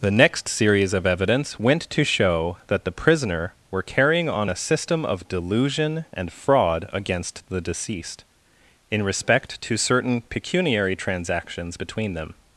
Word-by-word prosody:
The 100 Hz, -, +2 dB
next 135 Hz, +11 st, +5 dB
series 100 Hz, -4 st, +3 dB
of 95 Hz, -, -1 dB
evidence 100 Hz, +10 st, +1 dB
went 135 Hz, +9 st, +3 dB
to 150 Hz, -, +3 dB
show 85 Hz, -, +2 dB
that -, -, -1 dB
the -, -, -2 dB
prisoner 115 Hz, -, +1 dB, 0.2 s
were 95 Hz, -1 st, -3 dB
carrying 155 Hz, -, +3 dB
on 105 Hz, -7 st, -1 dB
a 90 Hz, -, -2 dB
system 160 Hz, -, 0 dB
of 90 Hz, -, -4 dB
delusion 135 Hz, -, -1 dB
and 90 Hz, -3 st, -6 dB
fraud 85 Hz, -13 st, +2 dB
against 95 Hz, -3 st, -4 dB
the 95 Hz, -1 st, -3 dB
deceased, 85 Hz, -, -7 dB, 0.7 s
in 105 Hz, -1 st, 0 dB
respect 95 Hz, -1 st, +1 dB
to 115 Hz, -, -3 dB
certain 125 Hz, +1 st, +2 dB
pecuniary 115 Hz, -, 0 dB
transactions 85 Hz, -1 st, -5 dB
between 105 Hz, +2 st, -6 dB
them. 80 Hz, -1 st, -9 dB
105 Hz, 150 wpm, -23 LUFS, 90-135 Hz, 0.7 s, next